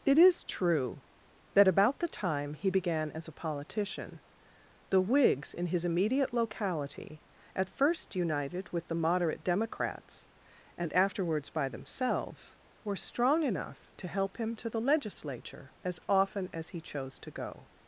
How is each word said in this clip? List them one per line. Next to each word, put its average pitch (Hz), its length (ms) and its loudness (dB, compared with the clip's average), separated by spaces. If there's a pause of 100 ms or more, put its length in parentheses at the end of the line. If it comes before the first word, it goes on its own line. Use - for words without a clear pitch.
It 269 140 6
is 349 260 8
true, 147 600 0 (500)
that 196 140 10
about 196 320 4
the 339 80 0
time 147 480 -2
he 185 160 0
began 160 400 0
as 160 160 -6
a 156 100 -12
politician, 156 840 -6 (680)
the 190 100 4
Whigs 185 540 2
in 175 140 -2
his 165 180 0
immediate 208 480 0
locality, 185 880 -4 (320)
at 185 160 -2
first - 460 -2
united 165 540 -2
with 170 180 -4
the 165 80 -2
moderate 170 480 0
Democrats, - 840 -4 (480)
and 170 160 -4
afterwards 175 560 0
by 143 180 -2
themselves, - 880 -4 (300)
were 202 120 -2
strong 277 460 0
enough 156 540 -4
to - 100 -8
help 196 300 -2
him 226 180 -2
to 226 140 -8
the 220 120 -2
Legislature 151 920 -4 (100)
as 180 240 -2
often 190 460 2
as 165 160 -6
he 165 120 -6
chose 135 380 -6
to 151 140 -12
go. 120 360 -8 (180)